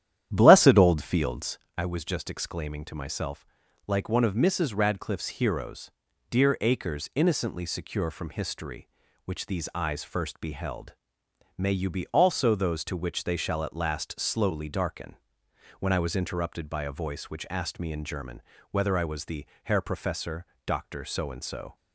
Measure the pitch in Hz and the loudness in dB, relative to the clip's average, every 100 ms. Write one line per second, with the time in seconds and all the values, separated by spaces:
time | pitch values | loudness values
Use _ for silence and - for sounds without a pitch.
0 | _ _ _ 98 123 185 143 101 90 80 | _ _ _ 8 12 12 12 10 8 6
1 | - 87 69 62 - - _ - 90 87 | 2 0 0 -4 -10 -12 _ -6 -4 -4
2 | - 90 - 85 - 85 76 76 76 76 | -4 -6 -6 -10 -8 -6 -6 -6 -8 -8
3 | 69 - 76 71 _ _ _ _ - 101 | -8 -6 -6 -6 _ _ _ _ -2 -2
4 | 95 113 117 101 170 - 147 104 104 98 | 2 2 2 2 0 2 -2 2 0 0
5 | - 98 - - 120 78 57 53 - _ | -4 -6 -6 -2 0 0 -6 -12 -18 _
6 | _ _ _ 120 139 - 117 127 90 73 | _ _ _ 2 2 2 0 0 -2 -6
7 | - 139 175 151 107 87 87 - - 107 | -6 0 2 2 -4 -6 -8 -8 -6 -2
8 | 82 - 82 104 95 - 76 60 - _ | -2 -4 -8 -6 -6 -6 -10 -10 -16 _
9 | _ _ - 92 - 90 76 87 80 76 | _ _ -10 -8 -4 -6 -4 -4 -4 -4
10 | - 90 80 - 78 69 78 58 55 _ | -4 -4 -4 -6 -8 -6 -8 -8 -14 _
11 | _ _ _ _ _ - 98 98 92 87 | _ _ _ _ _ -4 0 0 0 -2
12 | - 131 180 - 123 101 92 82 - 87 | 0 4 4 4 2 2 0 -2 -4 -4
13 | 87 - - 87 - 80 80 80 80 76 | -4 -4 -4 -4 -2 -4 -4 -4 -4 -4
14 | - - - 113 101 78 78 82 87 - | -8 -8 -6 0 -2 -2 -6 -4 -4 -6
15 | 50 - _ _ _ _ - - 95 92 | -16 -18 _ _ _ _ -20 -6 0 2
16 | 85 95 90 90 82 - 78 76 73 76 | 2 0 -2 -2 -4 -6 -6 -6 -6 -4
17 | 80 71 - 78 - 92 87 - 82 76 | -6 -6 -10 -10 -6 -6 -6 -6 -6 -4
18 | 76 73 62 60 _ - _ 98 98 92 | -6 -8 -8 -12 _ -20 _ -2 0 0
19 | 85 76 - 78 - _ - 104 - 95 | 0 -4 -6 -8 -8 _ -2 -2 0 -4
20 | 95 82 - 82 - _ - 78 - 73 | -4 -4 -6 -8 -10 _ -4 -4 -4 -12
21 | 67 - 76 64 - 57 50 - _ | -8 -6 -6 -8 -10 -10 -12 -16 _